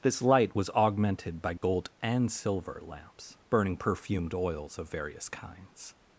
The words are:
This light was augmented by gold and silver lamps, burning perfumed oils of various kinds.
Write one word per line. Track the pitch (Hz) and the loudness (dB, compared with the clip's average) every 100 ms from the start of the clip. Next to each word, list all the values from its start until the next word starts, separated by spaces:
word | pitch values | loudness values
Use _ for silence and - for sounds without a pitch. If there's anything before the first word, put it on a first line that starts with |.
This | 131 - | 2 2
light | 127 131 104 104 | 6 6 6 0
was | 95 | 2
augmented | 113 107 101 104 95 95 82 | 4 4 4 2 2 -4 -6
by | 87 | -6
gold | 87 92 90 - _ | -2 0 0 -2 _
and | 117 123 117 | -2 2 2
silver | - 107 95 87 - | 0 -2 -2 -4 -12
lamps, | 82 73 - - - - _ | -12 -16 -18 -20 -20 -20 _
burning | 113 98 90 | 2 2 0
perfumed | - 92 - 98 82 | -2 -2 -2 -2 -2
oils | 92 90 78 73 - | -2 -2 -4 -8 -10
of | 80 | -8
various | 82 76 - - | -6 -8 -8 -12
kinds. | - - - 95 - - _ _ | -12 -14 -16 -20 -18 -18 _ _